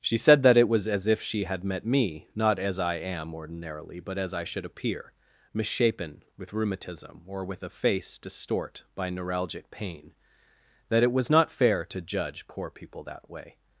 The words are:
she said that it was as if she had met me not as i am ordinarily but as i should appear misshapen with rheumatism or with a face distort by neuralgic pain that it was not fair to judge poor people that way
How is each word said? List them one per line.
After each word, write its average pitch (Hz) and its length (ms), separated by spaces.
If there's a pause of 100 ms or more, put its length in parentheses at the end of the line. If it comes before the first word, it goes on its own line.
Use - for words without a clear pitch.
she - 160
said 147 260
that 123 140
it 120 100
was 104 200
as 101 200
if 110 140
she 104 220
had 90 200
met 95 220
me 107 500
not 107 220
as 95 220
i 87 160
am 82 400
ordinarily 80 640
but 92 180
as 92 160
i 87 100
should 87 220
appear - 480 (400)
misshapen 107 680 (160)
with 95 160
rheumatism 95 720
or 95 160
with 92 200
a 90 60
face - 480
distort - 680 (120)
by 92 140
neuralgic 90 600
pain 82 420 (800)
that 113 140
it 123 80
was 127 180
not 156 220
fair 104 340
to - 160
judge 82 460
poor 90 220
people - 340
that - 260
way 80 260 (240)